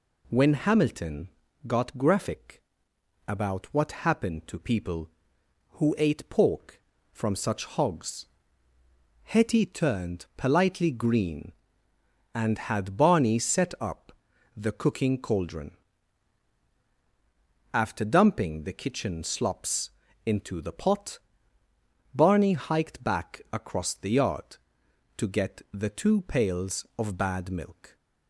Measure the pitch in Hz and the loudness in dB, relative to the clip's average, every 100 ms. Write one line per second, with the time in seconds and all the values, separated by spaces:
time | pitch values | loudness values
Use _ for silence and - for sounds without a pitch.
0 | _ _ _ 117 143 143 196 220 135 - | _ _ _ 4 4 4 4 4 4 0
1 | 82 73 90 _ _ _ 117 120 127 123 | -6 -6 -12 _ _ _ -2 -2 -2 0
2 | 139 190 - - - - _ _ _ _ | 2 2 0 -8 -12 -20 _ _ _ _
3 | _ _ - 101 101 95 - 147 151 - | _ _ -8 -4 -2 -4 -2 0 0 0
4 | 165 151 95 82 - 90 - 113 95 82 | 0 0 -2 -6 -8 -10 -2 -2 0 -6
5 | 80 _ _ _ _ _ _ - 151 - | -6 _ _ _ _ _ _ 0 0 2
6 | 151 147 - - 156 80 - - _ _ | 0 0 -2 2 4 2 -10 -20 _ _
7 | _ - 110 98 - 107 - - 131 82 | _ -4 -2 0 -2 -4 -6 -2 -2 -2
8 | - - - _ _ _ _ _ _ _ | -12 -14 -18 _ _ _ _ _ _ _
9 | _ _ - 220 226 226 190 - 151 98 | _ _ 0 2 4 4 2 0 0 0
10 | 87 87 - - 131 156 190 185 170 120 | -4 -8 -12 -4 2 4 2 0 -2 0
11 | 117 117 87 73 90 - _ _ _ _ | 2 2 0 -4 -12 -20 _ _ _ _
12 | _ _ _ 113 113 107 - 104 98 98 | _ _ _ -2 0 0 -2 -2 -2 2
13 | 156 175 117 117 - - 180 - 98 - | 4 6 4 2 0 0 0 -2 -8 -8
14 | - - _ _ _ - 110 - 151 - | -14 -20 _ _ _ -6 -6 0 -2 2
15 | 131 131 - 104 85 82 73 _ _ _ | 0 0 0 -2 0 -6 -10 _ _ _
16 | _ _ _ _ _ _ _ _ _ _ | _ _ _ _ _ _ _ _ _ _
17 | _ _ _ _ _ _ _ 117 113 - | _ _ _ _ _ _ _ -2 -2 -4
18 | 107 160 214 - 90 78 76 - 135 - | 2 6 4 2 -4 -4 -8 -6 -8 -6
19 | 107 82 82 - 110 - - - - _ | -6 -6 -6 -2 -2 -2 -6 -6 -6 _
20 | _ _ - 104 - 87 82 - 185 202 | _ _ -2 -2 -2 -8 -8 -2 0 0
21 | - - _ _ _ _ _ _ _ _ | -4 -18 _ _ _ _ _ _ _ _
22 | _ 127 165 202 202 160 - 156 156 - | _ 4 6 6 4 0 0 -2 -2 -4
23 | 117 90 - - - 110 - 95 - - | -2 -2 -4 -18 -10 -10 -6 -6 -4 -6
24 | 98 123 117 71 - - _ _ _ _ | 0 2 2 -2 -10 -20 _ _ _ _
25 | _ - 104 104 95 - - 101 104 - | _ -6 -2 -2 -4 -8 -16 -6 -6 0
26 | 208 214 180 131 101 90 92 - - - | 2 2 0 0 0 0 -4 -6 -8 -6
27 | 107 92 95 92 92 90 - - - _ | -6 -2 -2 -2 -4 -6 -8 -16 -20 _
28 | _ _ | _ _